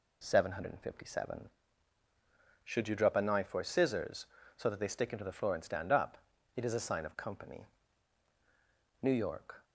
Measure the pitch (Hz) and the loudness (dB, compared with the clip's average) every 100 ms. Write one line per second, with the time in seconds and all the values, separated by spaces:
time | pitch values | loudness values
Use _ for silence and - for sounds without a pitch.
0 | _ _ - 104 92 95 - - - - | _ _ 4 4 4 -4 -8 -8 -10 -10
1 | - - - 50 - _ _ _ _ _ | -8 -6 -6 -8 -12 _ _ _ _ _
2 | _ _ _ _ _ _ - - 107 104 | _ _ _ _ _ _ -4 -2 0 4
3 | 107 104 104 101 95 92 90 - 165 101 | 6 6 4 2 2 -4 0 4 4 2
4 | 73 - - - - - 120 101 104 - | -4 -10 -16 -20 -20 -2 -2 0 -4 0
5 | 120 107 95 - 104 85 - 80 87 135 | -2 -2 -6 -2 0 0 -2 -6 2 2
6 | 82 - _ _ _ - 117 113 - 90 | 2 -6 _ _ _ -4 -2 -2 0 -2
7 | 78 - 110 101 - - - _ _ _ | -2 -6 -8 -8 -12 -14 -16 _ _ _
8 | _ _ _ _ _ _ _ _ _ _ | _ _ _ _ _ _ _ _ _ _
9 | 131 123 95 73 - - _ | 0 2 0 -6 -12 -20 _